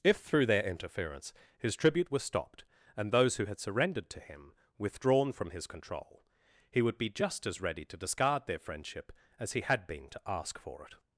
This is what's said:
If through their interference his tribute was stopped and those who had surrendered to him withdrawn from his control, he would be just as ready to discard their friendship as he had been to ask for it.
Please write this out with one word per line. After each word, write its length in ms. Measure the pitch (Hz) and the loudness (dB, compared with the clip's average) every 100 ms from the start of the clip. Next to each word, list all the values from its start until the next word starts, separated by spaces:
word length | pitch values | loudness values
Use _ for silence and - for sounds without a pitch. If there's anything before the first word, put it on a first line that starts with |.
If 140 | 185 208 | 4 2
through 300 | - 151 120 | 2 4 6
their 160 | 101 | 4
interference 680 | 101 87 90 - 82 71 - - - _ | 4 -4 -6 -6 -6 -6 -12 -16 -20 _
his 180 | 120 | -4
tribute 360 | - 156 170 - | 4 4 4 0
was 120 | - | -2
stopped 400 | - 98 65 - - _ _ - | -2 -4 -4 -18 -20 _ _ -6
and 140 | 104 | 2
those 260 | 120 127 - | 6 6 4
who 80 | |
had 140 | 104 101 | -4 -4
surrendered 500 | - 101 175 151 82 | -4 0 0 -2 -8
to 80 | - | -16
him 340 | - 71 71 _ _ _ | -14 -18 -18 _ _ _
withdrawn 540 | 104 - 131 135 139 | -4 0 4 4 4
from 200 | - 85 | -2 -6
his 160 | 87 - | -6 -10
control, 560 | 85 - 76 - - _ _ _ _ _ | -14 -8 -8 -8 -20 _ _ _ _ _
he 100 | 127 | 2
would 160 | 117 - | 2 0
be 120 | 113 | -6
just 360 | - 190 - | 0 -2 -2
as 160 | 107 85 | -6 -2
ready 240 | 92 78 | -4 -4
to 120 | 76 85 | -10 -8
discard 500 | 90 - 135 143 - | -6 2 2 2 -2
their 120 | 82 | -6
friendship 520 | - 78 76 - - - _ _ | -6 -10 -10 -12 -14 -20 _ _
as 140 | 110 | -4
he 80 | 120 | -4
had 260 | - 127 92 | 0 -2 -2
been 220 | 76 - | -12 -10
to 120 | - | -12
ask 340 | - 92 - - | -6 -4 -6 -12
for 260 | - 73 | -12 -14
it. 100 | 73 - _ | -16 -20 _